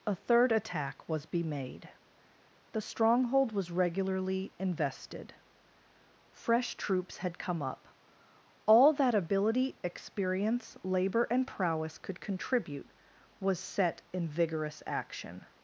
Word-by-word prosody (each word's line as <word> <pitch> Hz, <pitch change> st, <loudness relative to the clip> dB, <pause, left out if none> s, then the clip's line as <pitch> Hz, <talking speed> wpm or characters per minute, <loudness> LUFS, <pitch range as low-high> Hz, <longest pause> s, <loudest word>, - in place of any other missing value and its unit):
A 205 Hz, -, +1 dB
third 240 Hz, +5 st, +4 dB
attack 175 Hz, -, -2 dB
was 155 Hz, -1 st, -3 dB
be 170 Hz, +1 st, -1 dB
made. 145 Hz, -5 st, -6 dB, 0.8 s
The 220 Hz, -, -1 dB
stronghold 240 Hz, +4 st, +3 dB
was 195 Hz, -4 st, -2 dB
regularly 190 Hz, +2 st, -1 dB
invested. 160 Hz, -8 st, -4 dB, 1.0 s
Fresh 240 Hz, +1 st, 0 dB
troops 185 Hz, -2 st, -2 dB
had 180 Hz, -2 st, -4 dB
come 175 Hz, -4 st, -3 dB
up. 130 Hz, -1 st, -6 dB, 0.8 s
All 250 Hz, +8 st, +9 dB
that 265 Hz, -4 st, +3 dB
ability, 210 Hz, +7 st, +2 dB
experience, 195 Hz, +6 st, -2 dB
labor, 185 Hz, +5 st, +2 dB
and 255 Hz, +2 st, +1 dB
prowess 160 Hz, -8 st, -2 dB
could 185 Hz, -2 st, -9 dB
contribute 190 Hz, -, -3 dB, 0.5 s
was 190 Hz, -2 st, +1 dB
set 180 Hz, -4 st, -1 dB
in 180 Hz, -2 st, -1 dB
vigorous 155 Hz, -1 st, -2 dB
action. -, -, -6 dB
190 Hz, 115 wpm, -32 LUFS, 170-225 Hz, 1.0 s, All